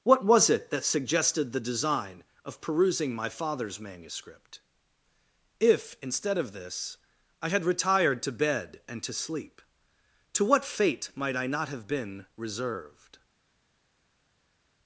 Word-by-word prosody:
What 260 -1 +6
was 230 +1 +8
it - - +1
that 145 -2 -2
suggested 150 -2 +2
the 130 - 0
design 120 - -2 0.2
of - - -12
perusing 160 -4 +1
my 115 0 -4
father's 110 - -5
manuscript? 95 -6 -13 1.0
If, - - +4
instead 180 +9 -2
of 105 - -4
this, 90 -3 -7 0.4
I 165 - -3
had 200 -1 +1
retired 180 -7 +3
to 140 - -1
bed 150 +4 -2
and - - -10
to - - -4
sleep, - - -6 0.7
to 205 - +3
what 275 +5 +4
fate 210 -7 0
might 135 -1 -3
I 130 0 -1
not 145 +3 -2
have 130 -6 -9
been 100 -7 -6
reserved. 115 +2 -8
140 Hz, 135 wpm, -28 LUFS, 115-170 Hz, 1.0 s, was